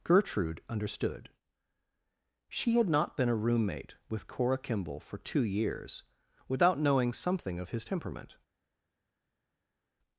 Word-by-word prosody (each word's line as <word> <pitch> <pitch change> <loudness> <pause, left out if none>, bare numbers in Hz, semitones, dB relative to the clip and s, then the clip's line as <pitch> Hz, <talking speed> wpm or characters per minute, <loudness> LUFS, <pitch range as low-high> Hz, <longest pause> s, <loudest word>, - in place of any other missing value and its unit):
Gertrude 110 - +3
understood. 105 -2 -3 1.2
She 235 -1 +1
had 235 -5 +5
not 150 +1 +2
been 125 -4 +2
a 120 - +3
roommate 110 - 0
with 110 -1 -5
Cora 130 +1 +1
Kimball 100 - -4
for - - -10
two - - 0
years 105 0 -2 0.4
without 175 +6 +4
knowing 135 -5 +3
something 120 - 0
of 90 0 -7
his 115 -1 -3
temperament. 185 -4 -6
120 Hz, 120 wpm, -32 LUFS, 105-150 Hz, 1.2 s, had